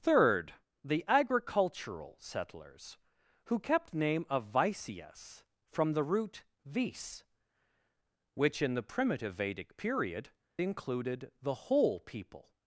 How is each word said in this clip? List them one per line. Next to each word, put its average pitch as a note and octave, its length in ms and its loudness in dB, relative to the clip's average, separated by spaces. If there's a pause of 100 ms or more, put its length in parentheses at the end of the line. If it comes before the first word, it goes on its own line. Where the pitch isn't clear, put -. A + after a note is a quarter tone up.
Third, B2+ 540 6 (280)
the D3+ 240 0
agricultural G3+ 1080 0
settlers, D#2 800 -10 (480)
who A#3 140 -2
kept E4 360 0
name D#3 340 0
of C3+ 160 0
Vaisyas, G#2 1000 -2 (240)
from D#3 240 0
the D3+ 100 2
root G3+ 400 -2 (220)
vis, - 580 -6 (1120)
which C#3+ 260 0
in C3 140 2
the A#2+ 80 0
primitive C3 520 -2
Vedic F#2+ 420 -4
period D3 540 -4 (320)
included B2+ 680 -4 (100)
the C3+ 120 -2
whole F3 460 2
people. - 520 -14 (140)